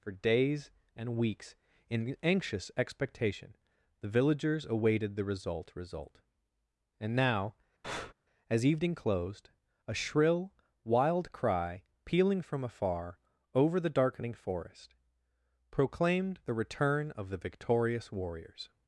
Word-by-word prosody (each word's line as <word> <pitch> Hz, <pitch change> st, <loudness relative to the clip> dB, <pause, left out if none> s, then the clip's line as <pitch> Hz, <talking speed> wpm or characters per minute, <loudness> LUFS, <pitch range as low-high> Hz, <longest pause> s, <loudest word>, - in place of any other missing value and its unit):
For 105 Hz, -, -9 dB
days 130 Hz, +9 st, +2 dB, 0.2 s
and 115 Hz, +1 st, -5 dB
weeks, 115 Hz, -3 st, -2 dB, 0.3 s
in 115 Hz, +3 st, -3 dB
anxious 165 Hz, -, +1 dB
expectation, -, -, -2 dB, 0.4 s
the 105 Hz, -, -8 dB
villagers 150 Hz, +6 st, +3 dB
awaited 110 Hz, -2 st, +2 dB
the 105 Hz, -1 st, -2 dB
result 95 Hz, -5 st, -5 dB
result. 90 Hz, 0 st, -11 dB, 0.8 s
And 110 Hz, +2 st, -3 dB
now, 120 Hz, -5 st, +3 dB, 0.9 s
as 115 Hz, +2 st, +2 dB
evening 165 Hz, +3 st, +3 dB
closed, 95 Hz, -, -3 dB, 0.4 s
a -, -, -4 dB
shrill, 170 Hz, +5 st, +3 dB, 0.3 s
wild 150 Hz, +9 st, +3 dB
cry, 90 Hz, -5 st, -1 dB, 0.2 s
pealing 185 Hz, +2 st, +4 dB
from 145 Hz, -4 st, -5 dB
afar, 90 Hz, -6 st, -4 dB, 0.3 s
over 155 Hz, +8 st, +5 dB
the 170 Hz, -2 st, -1 dB
darkening 130 Hz, -3 st, +1 dB
forest, 90 Hz, -, -8 dB, 0.7 s
proclaimed 175 Hz, -, +1 dB
the 120 Hz, -, -2 dB
return 145 Hz, +6 st, 0 dB
of 105 Hz, -8 st, -9 dB
the 95 Hz, -, -5 dB
victorious 115 Hz, +4 st, 0 dB
warriors. 85 Hz, -5 st, -8 dB
120 Hz, 115 wpm, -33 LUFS, 100-150 Hz, 0.9 s, over